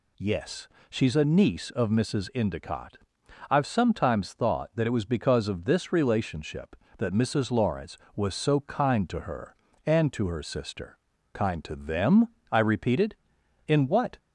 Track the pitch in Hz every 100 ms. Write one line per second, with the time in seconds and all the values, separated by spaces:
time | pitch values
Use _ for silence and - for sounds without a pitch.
0 | _ _ 98 90 - - - _ _ -
1 | 131 143 147 175 175 85 - - 113 110
2 | 107 107 92 127 104 82 - 69 62 -
3 | _ _ _ - - 143 135 - 240 -
4 | 135 110 90 - 120 73 71 110 113 123
5 | 101 120 - 123 104 92 95 180 - 175
6 | 135 110 - 80 - - 62 - _ -
7 | 95 98 123 151 120 120 98 67 71 -
8 | - - 101 - - 143 - - 139 120
9 | 90 82 - 67 - _ _ _ - 165
10 | 156 - 95 82 - - - - - _
11 | _ _ _ - 101 85 - 71 71 82
12 | 107 208 233 _ _ 113 110 107 123 127
13 | 214 - _ _ _ _ - 151 131 202
14 | 247 - _